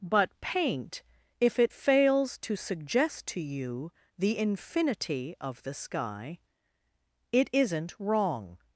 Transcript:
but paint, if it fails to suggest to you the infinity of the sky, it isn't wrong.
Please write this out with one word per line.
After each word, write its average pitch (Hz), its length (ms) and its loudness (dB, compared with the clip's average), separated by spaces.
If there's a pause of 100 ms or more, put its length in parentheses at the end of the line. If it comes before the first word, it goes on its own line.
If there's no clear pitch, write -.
but 190 280 2 (120)
paint, 226 640 -4 (380)
if 240 180 4
it 240 140 4
fails 277 680 4
to - 160 -4
suggest 190 720 -2
to - 140 -6
you 139 500 -6 (260)
the 202 200 0
infinity 202 1000 -2
of 135 240 -8
the 139 100 -6
sky, 120 680 -6 (920)
it 262 220 4
isn't 175 460 2
wrong. 175 580 -2 (180)